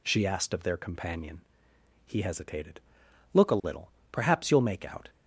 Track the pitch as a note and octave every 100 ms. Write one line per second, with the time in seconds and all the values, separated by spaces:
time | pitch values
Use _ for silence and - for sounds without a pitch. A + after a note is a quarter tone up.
0 | - A2 G2 F#2+ - F2 F2+ E2+ - F2
1 | F2 E2+ D#2 E2 _ _ _ _ _ _
2 | _ G#2+ F#2 E2 F2+ D#2 - - _ _
3 | _ _ _ F3+ G3+ G#2 F2+ D2 - _
4 | _ - A#2+ E3+ - D3 A#2+ F#2 - -
5 | - _